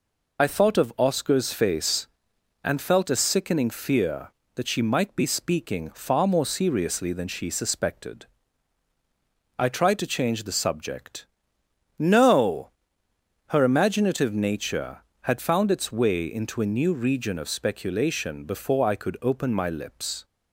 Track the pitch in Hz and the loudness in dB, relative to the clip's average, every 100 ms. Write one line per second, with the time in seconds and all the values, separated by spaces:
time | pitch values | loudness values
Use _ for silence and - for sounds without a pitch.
0 | _ _ _ - 143 - 208 202 123 - | _ _ _ -2 0 4 4 4 0 2
1 | 127 - - 135 123 - 107 78 - - | 2 2 2 2 2 0 0 2 -2 -4
2 | - _ _ _ _ _ - 143 - 185 | -6 _ _ _ _ _ -4 -4 2 2
3 | 185 123 - 196 - 165 120 - - 135 | 2 0 2 0 0 0 0 -2 0 2
4 | 90 71 69 _ _ - 123 - 113 139 | 2 -2 -12 _ _ -10 -6 -2 0 0
5 | 196 - 156 - - 175 - 92 78 - | -2 -2 -2 -2 -2 -2 -2 -6 -6 -12
6 | - 135 196 175 135 - 185 117 82 - | -2 2 2 2 0 0 0 2 -2 -2
7 | 90 87 90 - 87 - 113 - 87 - | -4 -4 -6 -6 -6 -4 -4 -2 -2 -4
8 | - 117 - _ _ _ _ _ _ _ | -16 -16 -20 _ _ _ _ _ _ _
9 | _ _ _ _ _ - 123 - 180 202 | _ _ _ _ _ -2 -2 2 2 2
10 | 165 - 123 110 104 - - 76 78 65 | -2 -2 0 -2 -4 -2 -2 -2 -8 -10
11 | - - - _ _ _ _ _ _ - | -12 -20 -20 _ _ _ _ _ _ -2
12 | 156 214 262 170 107 76 - _ _ _ | 4 6 8 6 4 -2 -10 _ _ _
13 | _ _ _ _ _ 151 127 135 208 208 | _ _ _ _ _ 2 4 4 2 2
14 | 202 - 131 104 101 104 - 85 65 - | 0 0 -2 0 0 -2 -4 -4 -6 -12
15 | _ _ - 123 - 170 208 180 - 107 | _ _ -2 -2 0 0 2 0 -2 0
16 | 117 87 82 110 110 - 104 110 170 151 | 2 2 -2 -6 -6 -2 -2 0 0 0
17 | 123 135 110 87 73 - 107 - 98 92 | -2 -2 -4 -6 -6 -4 -4 -4 -4 -2
18 | 151 - 85 73 73 98 - 135 113 104 | -2 -2 -8 -10 -8 -8 -2 0 2 0
19 | - 87 120 135 135 104 90 80 65 _ | -6 -4 -2 -2 -2 0 -2 -4 -10 _
20 | - - - _ _ | -10 -10 -14 _ _